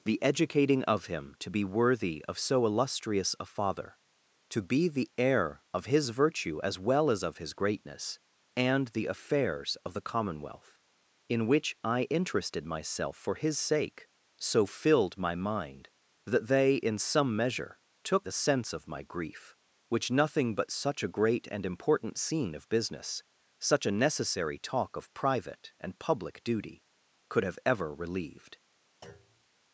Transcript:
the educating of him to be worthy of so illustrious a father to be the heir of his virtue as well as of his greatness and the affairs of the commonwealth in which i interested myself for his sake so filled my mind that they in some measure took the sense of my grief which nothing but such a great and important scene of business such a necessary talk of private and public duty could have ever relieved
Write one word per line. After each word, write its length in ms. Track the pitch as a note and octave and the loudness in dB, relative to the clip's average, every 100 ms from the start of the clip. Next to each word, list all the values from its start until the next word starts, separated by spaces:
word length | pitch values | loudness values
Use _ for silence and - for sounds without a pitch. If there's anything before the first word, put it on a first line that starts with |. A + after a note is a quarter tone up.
the 180 | A2 A2 | 2 2
educating 600 | C3+ D3+ D#3+ D3 C#3 C3+ | 2 4 2 4 6 4
of 200 | - G#2 | 4 0
him 300 | - E2 C#2 C#2 | 0 -6 -6 -12
to 140 | - | -4
be 120 | G#2 | -2
worthy 640 | G2 G2+ A#2+ B2 G2 D#2 - | 0 2 4 4 0 -4 -8
of 120 | F2 | -6
so 260 | - C3 | 0 2
illustrious 720 | A2+ G#2 C3 - A2+ G2+ F2+ - | 4 2 0 -2 -2 0 0 -4
a 60 | |
father 540 | F#2+ - G2+ F#2 - _ _ _ _ _ _ | -8 -2 -2 -2 -8 _ _ _ _ _ _
to 140 | A#2 | -4
be 240 | F2+ C3 F3 | 0 2 2
the 240 | C#3 - | 0 -4
heir 460 | - B2+ C3 D#2+ C#2+ _ | 0 4 4 2 -4 _
of 100 | F2+ | -6
his 240 | G#2 D3 C3+ | 2 2 2
virtue 500 | A2+ D3+ - E2+ D2+ | 2 2 2 -4 -2
as 160 | G2 F2 | -4 -2
well 320 | G2 C3+ D#3 | 2 4 4
as 100 | G2+ | 2
of 160 | F2 - | -2 -6
his 160 | D#2 | -12
greatness 640 | - G2+ G#2+ C#2+ C#2+ - - _ _ _ - | -2 0 0 -8 -12 -10 -12 _ _ _ 0
and 300 | B2+ C3+ C3 | 2 2 0
the 160 | A2 | -2
affairs 720 | - G2 - D3 A#2 C#2+ C#2+ - | -2 -4 -2 0 2 -2 -4 -6
of 80 | - | -6
the 80 | F#2+ | -8
commonwealth 760 | - A#2 G#2 D#2 C#2+ - - _ _ _ _ _ _ | -4 -2 -2 -4 -10 -14 -20 _ _ _ _ _ _
in 160 | A#2 | 0
which 320 | A2 D3 - - | 4 2 2 -6
i 240 | A2+ B2 B2+ | -2 -2 0
interested 560 | E3 F#3 G#2 - F2 | 0 0 -2 -2 -6
myself 500 | D2+ D#2+ D2+ - D2 | -6 -6 -6 -4 -4
for 200 | - - | -4 -6
his 240 | F#2+ D#3 D3 | -2 -2 -2
sake 480 | - D3+ G#2 - - _ _ _ | 0 0 0 -6 -20 _ _ _
so 280 | - A#2 | 2 2
filled 540 | G2 - D3+ D3 F#2 - | 2 2 4 4 4 0
my 160 | F2 | -2
mind 540 | F2 G2 G#2+ D2 C2+ - _ _ _ | -2 -2 -2 -4 -10 -20 _ _ _
that 220 | - A2+ A2 | -6 -4 2
they 300 | C3+ C3+ C#3 | 4 4 2
in 200 | A2+ G#2+ | 0 -2
some 380 | - D#3 C#3 | 0 2 2
measure 440 | G#2+ B2 A#2 - - _ _ | 2 0 -2 -8 -14 _ _
took 240 | - F#3+ | -2 -2
the 100 | - | -2
sense 420 | - - C3+ A2+ | -2 0 0 0
of 140 | E2 - | -8 -8
my 160 | C#2+ | -12
grief 540 | C#2+ F2 D#2+ - - _ _ _ _ | -8 -6 -6 -8 -20 _ _ _ _
which 220 | A#2 - | -2 2
nothing 440 | B2+ D3+ - A#2+ | 2 2 2 0
but 160 | G2+ - | 0 -4
such 320 | - C#3+ C#3 | -2 -2 -2
a 80 | G2 | -4
great 380 | G2+ A2+ A#2+ - | 2 4 4 -2
and 140 | G#2+ | -4
important 520 | F#2 F2+ - D#3 A2 - | -4 -2 0 2 0 -6
scene 380 | - D#3+ G#2 | -4 -2 -2
of 140 | D2 - | -6 0
business 520 | A2+ A2 C#2 - - _ _ _ _ | 0 0 -8 -10 -10 _ _ _ _
such 260 | - D3 | 2 2
a 60 | A#2 | 2
necessary 680 | G2+ C#3 - A2+ G2 D#2+ C#2+ | 2 2 2 -4 -2 -2 -4
talk 360 | - C3 G2+ | -4 -2 -2
of 180 | - - | -6 -12
private 600 | - C#3 B2+ D#2+ - - _ | -2 0 0 -4 -16 -20 _
and 220 | F#2 - | -12 -8
public 420 | - C#3 E2 - | -2 -2 -2 -6
duty 400 | - A2+ D2 C2 _ _ _ _ _ | -2 -2 -4 -16 _ _ _ _ _
could 160 | A#2+ | 0
have 160 | F#2+ D#2+ | 0 0
ever 280 | - A#2 D#2+ | 0 2 0
relieved 680 | D2 E2+ F#2 D#2 - - - _ _ _ _ - - _ _ _ _ _ | -4 -4 -4 -6 -12 -20 -20 _ _ _ _ -20 -20 _ _ _ _ _